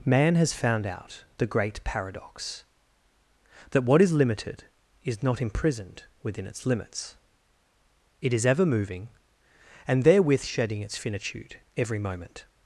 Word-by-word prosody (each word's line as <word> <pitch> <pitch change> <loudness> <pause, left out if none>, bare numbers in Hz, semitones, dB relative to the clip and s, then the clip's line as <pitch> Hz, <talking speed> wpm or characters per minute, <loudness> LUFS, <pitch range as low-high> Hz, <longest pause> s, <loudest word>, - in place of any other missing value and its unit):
Man 145 +6 +5
has 165 -3 +4
found 115 -3 0
out - - -11
the - - +1
great 105 0 -2
paradox 95 0 -7 1.1
that 135 -2 +2
what 140 +8 +8
is 195 -4 +5
limited 125 -9 0 0.4
is 115 -5 -5
not 125 -3 0
imprisoned 110 - -3 0.2
within 95 - -7
its 110 +6 -12
limits; 125 -6 -3 1.0
it 130 -2 0
is 115 - +1
ever 130 +9 +5
moving, 105 - -2 0.8
and 130 0 +2
therewith 160 -5 +7
shedding 110 -6 -2
its 105 +1 -7
finitude 105 -6 -8 0.2
every 115 -3 -2
moment. 95 -4 -9
120 Hz, 135 wpm, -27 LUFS, 105-135 Hz, 1.1 s, what